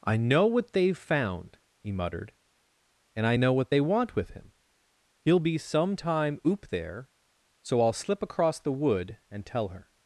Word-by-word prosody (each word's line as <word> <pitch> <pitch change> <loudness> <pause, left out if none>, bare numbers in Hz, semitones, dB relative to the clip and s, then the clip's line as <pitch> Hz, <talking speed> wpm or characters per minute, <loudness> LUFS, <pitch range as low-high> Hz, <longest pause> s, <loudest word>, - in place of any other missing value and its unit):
"I 110 +2 +1
know 135 - +5
what 240 0 0
they've 185 -2 +3
found," 100 - -3 0.2
he 105 - -10
muttered, 90 -3 -6 0.8
"and 110 +1 0
I 120 +1 +4
know 125 +1 +4
what 130 +2 +1
they 140 0 +5
want 215 +11 +1
with - - -3
him. - - -21 0.7
He'll 170 +3 +5
be 165 -1 0
some 160 +5 0
time 155 -4 -1
oop 195 +5 0
there, 105 +10 -8 0.5
so 120 - +1
I'll 115 0 +4
slip 200 - -3
across 170 -6 0
the 145 - -3
wood 115 -8 -1
and 100 0 -11
tell 110 -1 -4
her. 95 +2 -18
140 Hz, 180 wpm, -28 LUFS, 110-170 Hz, 0.8 s, know